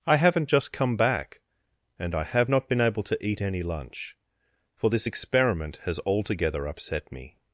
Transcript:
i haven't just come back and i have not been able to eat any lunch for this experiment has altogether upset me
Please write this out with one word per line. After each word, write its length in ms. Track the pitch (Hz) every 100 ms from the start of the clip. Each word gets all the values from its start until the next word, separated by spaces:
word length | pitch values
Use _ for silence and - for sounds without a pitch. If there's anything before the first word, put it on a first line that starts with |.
i 120 | - 151
haven't 320 | 175 175 147
just 240 | 139 -
come 260 | - 127 110
back 440 | 117 101 67 - _ _ _ _ _ _
and 180 | 87
i 80 | 82
have 260 | 78 123 120
not 220 | 135 -
been 120 | 123
able 220 | 117 107
to 220 | 101 - 104
eat 140 | 101
any 220 | 98 92
lunch 540 | 85 80 64 - - - _ _ _ _ _
for 160 | _ 113
this 180 | 110 117
experiment 720 | - - 127 127 85 78 -
has 180 | - 80
altogether 640 | - 101 104 87 82 73 71
upset 460 | - - 78 -
me 240 | 65 64 _ _